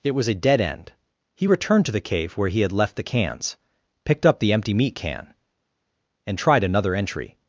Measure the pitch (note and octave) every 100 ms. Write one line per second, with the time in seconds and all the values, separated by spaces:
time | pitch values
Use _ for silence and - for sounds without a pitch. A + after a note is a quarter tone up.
0 | C#3+ C3+ A#2 F#2+ C3 C3+ F2+ - - _
1 | _ _ _ _ G3 F3+ - G#3+ E3+ G#2
2 | - F2+ E2 - G2 G#2 G2 G2 G#2 -
3 | A2 B2 E2 A#1 - - _ _ _ _
4 | - D3 E3 - G#2+ G#2+ G#2+ G#2 C3 F#2
5 | E2 A1+ - _ _ _ _ _ _ _
6 | _ _ - G2 - C#3 F#2+ G2 F#2+ F#2+
7 | G2+ D#2 A1 _